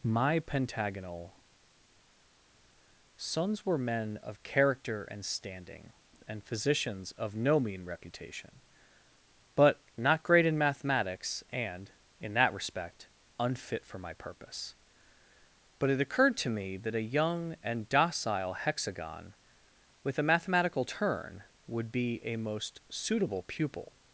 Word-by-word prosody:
My 125 Hz, +8 st, +3 dB
Pentagonal 100 Hz, -, -4 dB, 1.8 s
Sons 200 Hz, +6 st, -2 dB
were 175 Hz, -3 st, +3 dB
men 115 Hz, -4 st, -2 dB
of 105 Hz, 0 st, -11 dB
character 135 Hz, -6 st, +2 dB
and 100 Hz, 0 st, -10 dB
standing, 95 Hz, -1 st, -7 dB, 0.4 s
and 105 Hz, -1 st, -9 dB
physicians 115 Hz, -5 st, -1 dB
of 110 Hz, -1 st, -5 dB
no 140 Hz, +8 st, +4 dB
mean 100 Hz, -8 st, -4 dB
reputation, 90 Hz, -1 st, -11 dB, 1.1 s
but 145 Hz, 0 st, +8 dB, 0.2 s
not 155 Hz, +6 st, +4 dB
great 170 Hz, -1 st, +8 dB
in 160 Hz, -1 st, +2 dB
mathematics, 140 Hz, -9 st, 0 dB
and, 100 Hz, -6 st, -5 dB, 0.3 s
in -, -, -8 dB
that -, -, +6 dB
respect, -, -, -7 dB, 0.3 s
unfit 125 Hz, +1 st, -2 dB
for -, -, -13 dB
my -, -, -9 dB
purpose. -, -, -10 dB, 1.0 s
But 135 Hz, -1 st, +2 dB
it 135 Hz, 0 st, +2 dB
occurred 260 Hz, -, +5 dB
to -, -, 0 dB
me 95 Hz, -4 st, -4 dB
that 110 Hz, +4 st, -5 dB
a 110 Hz, -, 0 dB
young 165 Hz, +7 st, 0 dB
and 115 Hz, -3 st, -3 dB
docile 110 Hz, -, +2 dB
Hexagon, -, -, -4 dB, 0.7 s
with 135 Hz, 0 st, -3 dB
a 150 Hz, -, +2 dB
mathematical 170 Hz, -2 st, +4 dB
turn, -, -, -3 dB, 0.2 s
would 115 Hz, -1 st, -5 dB
be 120 Hz, -2 st, -1 dB
a 115 Hz, 0 st, -3 dB
most 105 Hz, -1 st, -5 dB
suitable 190 Hz, -, -1 dB
pupil. 155 Hz, -4 st, -5 dB
120 Hz, 120 wpm, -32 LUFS, 105-150 Hz, 1.8 s, but